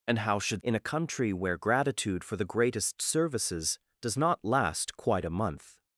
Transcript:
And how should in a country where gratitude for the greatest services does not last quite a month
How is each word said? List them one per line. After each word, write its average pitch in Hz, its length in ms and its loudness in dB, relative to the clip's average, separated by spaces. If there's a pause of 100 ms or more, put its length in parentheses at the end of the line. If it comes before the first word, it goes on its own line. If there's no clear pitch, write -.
And 117 120 4
how 107 200 2
should 104 240 -2
in 117 120 2
a - 140 -2
country 139 440 0
where 90 240 0
gratitude 113 680 0
for - 140 -6
the 98 80 0
greatest 113 560 0
services 120 760 -2 (220)
does 117 160 -2
not 165 280 0
last 107 520 0
quite 95 280 0
a 82 120 -2
month 95 420 -4 (180)